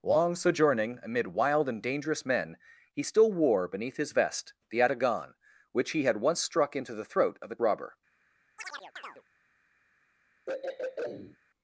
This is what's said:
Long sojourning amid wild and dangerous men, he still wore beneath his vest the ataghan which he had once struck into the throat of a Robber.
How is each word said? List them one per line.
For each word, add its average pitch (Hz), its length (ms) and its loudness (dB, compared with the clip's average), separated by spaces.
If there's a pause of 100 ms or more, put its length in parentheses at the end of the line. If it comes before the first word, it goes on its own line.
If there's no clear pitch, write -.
Long 156 300 2
sojourning 139 680 2
amid 113 240 -2
wild 131 420 2
and 113 120 -6
dangerous 147 440 -4
men, 87 320 -2 (340)
he 143 120 -6
still 214 320 4
wore 117 340 4
beneath 113 300 -6
his 147 160 -4
vest - 400 0 (180)
the 113 80 -2
ataghan 120 540 0 (400)
which 123 180 0
he 156 120 0
had 107 180 2
once 156 180 2
struck - 340 0
into 123 220 -6
the 104 80 -8
throat 110 380 0
of 101 100 -12
a 110 100 -12
Robber. 101 360 0 (3750)